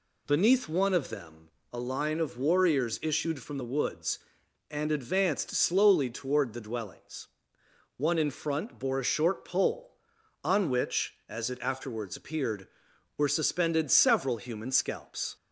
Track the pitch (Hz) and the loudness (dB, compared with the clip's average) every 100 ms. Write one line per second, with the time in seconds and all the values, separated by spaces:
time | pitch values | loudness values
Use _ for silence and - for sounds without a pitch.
0 | _ _ - 147 214 254 160 165 196 185 | _ _ 0 4 6 4 2 0 2 2
1 | 123 104 85 80 80 _ _ 123 123 131 | 0 -8 -10 -18 -20 _ _ -6 -2 0
2 | 151 156 151 117 139 185 185 143 120 - | 0 0 -2 0 2 4 4 4 0 -2
3 | 160 143 170 151 - 143 120 139 120 85 | -2 -2 -2 -4 -4 -6 -2 0 0 -2
4 | - - _ _ _ _ _ 147 151 147 | -8 -8 _ _ _ _ _ -4 0 -2
5 | 120 185 190 135 - - - 180 208 175 | 0 2 2 0 -4 -2 0 4 6 6
6 | 127 - 135 147 131 113 107 117 104 101 | 2 -4 0 2 2 -2 -4 -4 -6 -12
7 | _ - - _ _ _ _ _ _ - | _ -18 -18 _ _ _ _ _ _ -2
8 | 151 170 151 - 151 143 226 110 135 135 | 0 2 0 -2 -2 -2 -4 -6 -2 0
9 | 127 - 165 190 - 180 175 - - _ | -2 2 0 0 -4 2 2 0 -12 _
10 | _ _ _ _ 151 202 170 127 143 - | _ _ _ _ 0 2 2 0 0 -4
11 | - _ - 113 113 123 127 127 135 113 | -6 _ -10 -8 -6 -4 -4 -4 -6 -6
12 | 98 - - 156 127 101 92 _ _ _ | -6 -8 -6 -4 -2 -4 -10 _ _ _
13 | _ - 143 160 147 - 165 165 143 - | _ -2 0 0 -2 0 0 0 2 2
14 | 262 220 135 117 123 110 120 127 - 95 | 4 2 0 -4 -4 -6 -2 -2 -2 -6
15 | - - - - _ | -10 -10 -10 -10 _